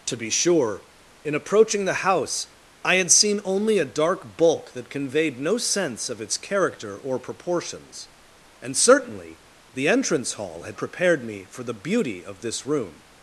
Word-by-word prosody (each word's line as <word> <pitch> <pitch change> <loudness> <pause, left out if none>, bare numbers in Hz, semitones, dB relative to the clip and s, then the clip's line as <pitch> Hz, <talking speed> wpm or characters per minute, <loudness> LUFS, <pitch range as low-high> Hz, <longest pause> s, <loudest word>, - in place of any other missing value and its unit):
To 130 - -3
be 115 -1 -8
sure, 170 +8 +2 0.4
in 150 - -4
approaching 205 +5 +2
the 170 - 0
house - - 0 0.4
I 175 - +5
had 185 -2 +3
seen 210 -1 +8
only 200 +3 +1
a - - +1
dark 160 +5 -3
bulk 165 0 +2
that 125 -1 -13
conveyed 140 0 -2
no 160 +11 -1
sense 200 - -1
of - - -9
its 110 -2 -3
character 120 - -3
or 130 +3 -6
proportions; 175 +4 -8 0.5
and 130 +3 -9
certainly 105 - +4 0.3
the 130 +3 -2
entrance 260 +1 +1
hall - - -12
had - - -14
prepared 175 -7 0
me 100 -4 -11
for 125 - -13
the 120 0 -7
beauty 150 - -4
of 100 -2 -16
this 115 +1 -6
room. 140 - -5
150 Hz, 170 wpm, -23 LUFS, 120-190 Hz, 0.5 s, seen